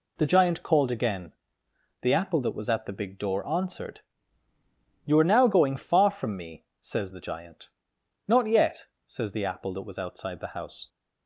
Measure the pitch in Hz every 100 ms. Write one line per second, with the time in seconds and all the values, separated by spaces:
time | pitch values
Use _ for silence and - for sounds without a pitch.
0 | _ - 151 185 180 170 - 156 131 117
1 | 117 98 90 _ _ _ _ _ _ _
2 | 127 143 190 156 120 104 107 113 - 98
3 | 98 95 101 95 - 170 190 - 92 -
4 | _ _ _ _ _ _ _ _ _ _
5 | - 151 160 226 254 190 139 135 - 170
6 | 202 - 117 95 82 80 _ _ - 117
7 | 98 92 87 82 85 - - _ _ _
8 | _ _ - 240 220 220 127 - - _
9 | _ - 110 107 98 92 98 95 101 95
10 | 92 - 95 90 87 87 82 - - _
11 | _ _